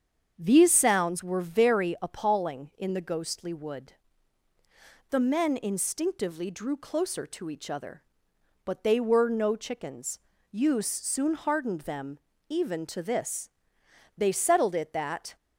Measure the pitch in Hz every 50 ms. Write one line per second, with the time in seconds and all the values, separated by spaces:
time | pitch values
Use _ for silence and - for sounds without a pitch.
0 | _ _ _ _ _ _ _ - 165 170 254 320 349 339 - - - 233 202 190
1 | 175 170 175 175 - 180 185 185 175 170 165 220 226 240 233 202 185 175 170 -
2 | - - - - - 214 214 202 175 165 143 127 143 151 _ - 190 190 185 185
3 | 170 170 170 160 165 - - - - 175 170 151 147 151 143 131 131 - _ _
4 | _ _ _ _ _ _ _ _ _ _ _ _ _ _ _ _ - - - _
5 | _ _ - 262 247 247 277 330 339 311 269 - - 202 196 180 - - - -
6 | 320 381 359 - 180 175 165 156 175 202 175 - 202 254 294 277 - - - 311
7 | 370 - - 165 143 - - - 185 160 151 - - - 147 143 135 98 - -
8 | _ _ _ _ _ _ _ _ _ _ _ _ _ - 190 _ - 220 220 247
9 | 240 220 226 233 233 233 226 220 214 208 220 220 - - 247 _ - 147 131 120
10 | 135 - - _ _ _ _ _ _ _ - 202 269 311 277 226 196 - - -
11 | - - - 269 277 311 320 285 - 302 294 311 262 240 185 156 - - 147 139
12 | 135 139 143 - _ _ _ _ _ _ 302 349 349 220 175 160 160 156 - 185
13 | 165 185 240 196 - - - - - - _ _ _ _ _ _ _ _ _ -
14 | - _ _ - 208 196 185 - - - 339 359 277 196 175 170 156 - - 160
15 | 151 143 165 - - - - _ _ _ _